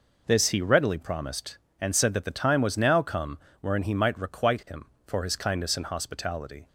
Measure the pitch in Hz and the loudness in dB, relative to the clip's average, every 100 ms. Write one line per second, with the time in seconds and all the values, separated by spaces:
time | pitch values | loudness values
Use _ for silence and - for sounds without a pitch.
0 | _ _ - 113 - 104 90 147 131 85 | _ _ 2 4 4 0 4 4 4 -2
1 | - 82 69 - - - _ _ 98 95 | -4 -6 -4 -8 -12 -18 _ _ -2 2
2 | 117 98 - - 131 143 113 107 117 165 | 2 0 -4 -2 0 2 2 2 4 4
3 | - 92 73 71 - _ 95 101 98 98 | 2 -4 -6 -10 -16 _ -2 -2 0 2
4 | 110 95 92 - 120 120 - 85 - _ | 0 0 -8 0 2 2 -6 -14 -14 _
5 | - 98 90 - 104 92 85 - 82 85 | -6 -4 -2 -2 -2 -2 -2 -4 -4 -8
6 | - - 90 85 69 71 78 | -8 -6 -6 -6 -10 -14 -16